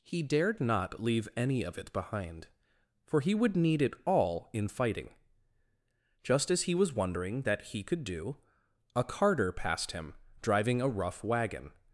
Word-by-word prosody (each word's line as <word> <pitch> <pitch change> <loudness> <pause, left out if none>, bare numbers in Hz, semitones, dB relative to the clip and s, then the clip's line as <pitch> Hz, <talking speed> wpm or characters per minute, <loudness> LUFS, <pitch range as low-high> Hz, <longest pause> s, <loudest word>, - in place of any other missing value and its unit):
He 175 -2 -4
dared 160 - +2
not 110 -7 0
leave 115 -2 0
any 125 -1 +1
of 85 -3 -8
it - - -11
behind, 85 -6 -6 0.6
for 155 -1 +2
he 195 +9 +2
would 220 -2 +3
need 160 -3 +4
it 130 - +3
all 85 -1 +2
in 105 -2 -1
fighting. - - -2 1.1
Just 135 +5 +3
as 180 0 +4
he 180 -1 0
was 195 -3 +3
wondering 95 +4 -2
that 105 -4 +1
he 105 0 -7
could 170 - -3
do, 90 - -6 0.6
a 125 - +3
carter 200 - +2
passed - - -2
him, - - -9 0.3
driving 125 +5 +3
a 135 - +2
rough 95 -8 -3
wagon. 115 -1 -2
120 Hz, 165 wpm, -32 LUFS, 100-155 Hz, 1.1 s, need